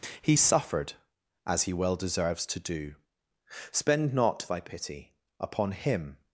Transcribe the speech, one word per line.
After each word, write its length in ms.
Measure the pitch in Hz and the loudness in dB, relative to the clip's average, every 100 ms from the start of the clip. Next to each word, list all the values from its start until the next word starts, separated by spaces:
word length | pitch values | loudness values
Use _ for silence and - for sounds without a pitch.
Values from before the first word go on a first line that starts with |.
| - - | -14 -2
He 140 | - | 4
suffered, 600 | 151 - 156 - 78 71 - _ _ _ _ - | 6 6 4 2 -2 -2 -10 _ _ _ _ -2
as 180 | 87 | 0
he 80 | - | 0
well 240 | 87 92 90 | 0 0 0
deserves 500 | 92 95 85 85 - | -2 0 0 -2 -6
to 140 | - | -8
do. 340 | - 80 73 73 _ _ _ _ _ - - | -6 -6 -6 -12 _ _ _ _ _ -16 -6
Spend 420 | - - 151 151 | -2 2 2 2
not 320 | 127 113 - - | 4 2 2 -4
thy 120 | 87 | -6
pity 540 | - - - 73 - _ _ _ | -6 -10 -10 -12 -14 _ _ _
upon 340 | - - 98 | -4 0 0
him. 460 | 98 147 104 73 71 _ | 0 0 0 -4 -12 _